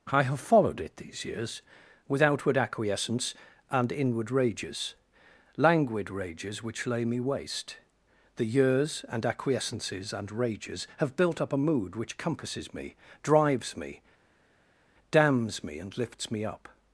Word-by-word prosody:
I 140 +1 +5
have 140 +2 -2
followed 205 - +5
it - - -10
these - - -9
years - - -6 0.5
with 140 +1 +1
outward 145 -2 +5
acquiescence 115 -1 0 0.4
and 125 -3 +2
inward 125 -5 -1
rages 125 -8 -1 0.6
languid 135 - +4
rages 95 +2 -7
which 115 +2 -6
lay 120 -1 -1
me 120 +1 -1
waste. 135 +2 -4 0.6
The 120 - 0
years 135 +4 +3
and 115 -2 -3
acquiescences 95 +2 -2
and 100 +1 -7
rages 110 -6 -4
have 145 -5 -2
built 175 -4 +3
up 145 - -3
a 140 - +1
mood 135 - +1
which 115 -1 -6
compasses - - -5
me, - - -10 0.3
drives 150 -3 +4
me, - - -10 1.1
damns 135 -9 +5
me 75 +1 -9
and 100 +5 -12
lifts 120 -1 -5
me 110 -1 -3
up. 105 - -9
125 Hz, 140 wpm, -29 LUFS, 110-140 Hz, 1.1 s, I